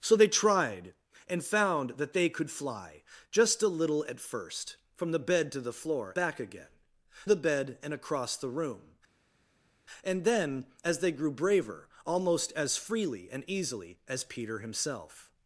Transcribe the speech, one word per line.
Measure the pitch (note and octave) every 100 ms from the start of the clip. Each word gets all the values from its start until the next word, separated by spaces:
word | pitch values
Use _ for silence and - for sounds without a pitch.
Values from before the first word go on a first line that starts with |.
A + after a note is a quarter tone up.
So | -
they | G#3+ G#3+
tried, | - G#3 F#3+ C3+ F#2+ F2+ _ _ - -
and | F3+
found | - G#3+ G3+ D#3+ B2+
that | C3 D3
they | F#3 E3+
could | E3 D3+
fly; | - C#3 G#2+ F2 D2+ _ - _
just | G3+ A3+ -
a | G#3+
little | D#3+ E3 D3+ D#3
at | B2
first, | - A#2+ E2+ - - - _
from | - E3+
the | D#3+
bed | C#3 F3 D3+
to | C#3
the | A#2+
floor | - D#3+ D3 G2
back | F3+ F3 D3
again; | G#2+ F2+ - _ _ _ _ -
the | G3
bed | G3 D#3+ C#3+ C3+ A#2
and | D3
across | D3 - D3 A#2+ -
the | C3
room, | C3 D#3 G2 - _ _ _ _ _ _ _ _ _ - -
and | - F#3
then, | F3 A#3 D#3 C3+ B2+ -
as | E3+ E3
they | F3+
grew | C#3 D#3
braver, | C3 F3+ G3+ A2+ D#2 - - -
almost | F3+ F3+ E3 -
as | D#3+ C#3+ -
freely | - A3+ F#3 G#2 F2+
and | C3 C#3
easily | G3 D3+ A#2 E2+ F2+ -
as | B2+
Peter | - - A2 A2
himself. | A2+ G#2+ D#3 A#2 D#2 - - _